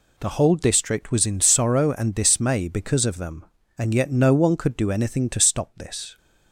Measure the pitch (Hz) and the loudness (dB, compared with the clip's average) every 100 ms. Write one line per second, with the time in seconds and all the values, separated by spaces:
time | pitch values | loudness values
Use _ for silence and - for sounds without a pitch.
0 | _ _ 107 - 147 175 120 - - 110 | _ _ -8 2 2 4 2 0 -2 -6
1 | - 117 110 98 - - 117 123 151 123 | -2 -2 0 0 2 2 2 2 0 0
2 | 113 104 101 - 120 123 87 101 - 143 | -2 0 0 0 0 -2 -2 -6 -2 -2
3 | 113 87 87 80 - _ _ - 110 117 | -2 -4 -10 -12 -18 _ _ -6 -2 0
4 | 131 127 131 143 165 165 147 120 104 98 | 0 4 4 4 4 2 -2 -2 -2 0
5 | 117 135 123 - - - 95 - - - | -2 -2 -4 2 2 2 -10 -12 -14 -14
6 | - - _ _ _ | -14 -18 _ _ _